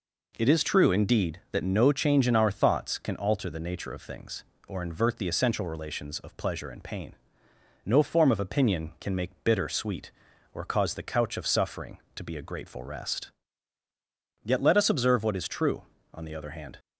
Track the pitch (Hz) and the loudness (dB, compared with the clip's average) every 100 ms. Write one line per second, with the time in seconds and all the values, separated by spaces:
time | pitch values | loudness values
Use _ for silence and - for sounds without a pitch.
0 | _ _ _ - 113 160 - 196 143 92 | _ _ _ 0 4 4 4 4 6 4
1 | 104 120 87 76 _ - 92 98 131 139 | 4 2 2 -4 _ -4 0 4 4 4
2 | 151 143 123 117 107 - 131 82 - - | 2 4 4 4 2 4 2 2 -4 -8
3 | - - 101 107 92 78 85 90 - 65 | -6 -2 0 0 -2 -6 -6 -6 -6 -10
4 | - 60 50 - - _ - 95 87 82 | -10 -12 -10 -14 -16 _ -10 -6 -6 0
5 | 117 - 90 - 123 107 90 80 78 - | 0 2 -2 2 0 0 -4 -4 -6 -8
6 | 73 73 - - 98 87 71 60 - 101 | -8 -10 -12 -6 -4 -4 -8 -12 -10 -8
7 | 76 - _ _ _ _ _ _ - 127 | -10 -16 _ _ _ _ _ _ 2 4
8 | 147 170 151 104 98 - 123 85 80 - | 4 4 4 4 0 2 2 2 -4 -8
9 | 101 92 90 _ - 101 78 - 107 87 | -4 -4 -4 _ 0 2 0 -4 -4 -6
10 | - _ _ _ _ 92 85 107 95 - | -8 _ _ _ _ -12 -2 0 0 -2
11 | - 123 117 - - - 95 - 62 - | -4 -2 -2 -4 -2 0 0 -4 -10 -12
12 | _ - 87 78 73 85 62 - 64 69 | _ -12 -8 -8 -6 -10 -10 -12 -10 -8
13 | - - - _ _ _ _ _ _ _ | -8 -8 -10 _ _ _ _ _ _ _
14 | _ _ _ _ 107 123 139 190 202 156 | _ _ _ _ -2 2 4 4 2 2
15 | 123 123 110 95 - - 156 82 - _ | 4 4 2 -2 -6 -2 -2 -2 -8 _
16 | _ - 80 78 76 76 71 - _ | _ -10 -8 -8 -10 -10 -12 -16 _